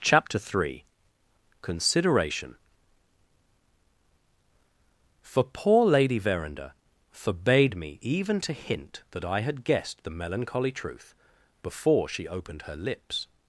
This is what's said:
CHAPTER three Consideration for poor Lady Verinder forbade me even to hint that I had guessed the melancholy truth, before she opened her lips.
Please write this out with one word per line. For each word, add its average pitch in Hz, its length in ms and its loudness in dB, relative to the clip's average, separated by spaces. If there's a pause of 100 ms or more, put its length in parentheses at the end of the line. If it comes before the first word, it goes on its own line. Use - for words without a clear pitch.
CHAPTER - 360 4
three 73 460 -2 (760)
Consideration 87 920 0 (2750)
for - 240 0
poor 226 420 4
Lady 139 320 4
Verinder 78 540 -2 (400)
forbade 117 640 2
me 76 240 -8
even 190 400 -2
to - 140 -6
hint - 560 -8
that 90 160 -8
I 95 160 -2
had 135 240 -6
guessed - 380 -2
the 82 60 -8
melancholy 104 640 -4
truth, - 440 -14 (460)
before 131 460 2
she - 220 -8
opened 85 320 -10
her 76 160 -12
lips. - 500 -6 (220)